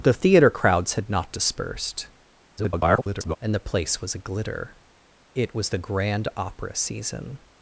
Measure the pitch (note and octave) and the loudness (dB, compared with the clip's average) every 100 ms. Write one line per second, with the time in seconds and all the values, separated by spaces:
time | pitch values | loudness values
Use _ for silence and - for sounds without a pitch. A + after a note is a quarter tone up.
0 | C3+ A#2+ F#3+ F#3+ C3+ - G#2+ F2+ F2+ - | 4 4 6 8 8 6 4 4 2 -4
1 | G2+ F#2+ E2+ - - - - - - - | -2 -4 -4 -4 -4 -2 -8 -8 -8 -8
2 | - _ _ _ _ - G#2 F2+ E2+ G2 | -12 _ _ _ _ -4 -2 0 2 2
3 | G2+ G2 D#2+ F2+ A2 G#2 - G2 E2 - | 0 -4 -4 -4 -2 -4 0 -2 -2 -4
4 | F#2 F#2 - G2 G#2+ - - - _ _ | -6 -8 -6 -4 -4 -6 -10 -14 _ _
5 | _ _ _ C3 A2+ A2+ G#2 G2 F2+ G2 | _ _ _ -4 -2 -2 -4 -4 -2 0
6 | G2+ G#2 G#2+ - F#2 - G2 - - A2 | 0 0 -2 -4 -8 -8 -8 -6 -6 -6
7 | A2 A2+ - C3+ _ _ | -8 -8 -10 -14 _ _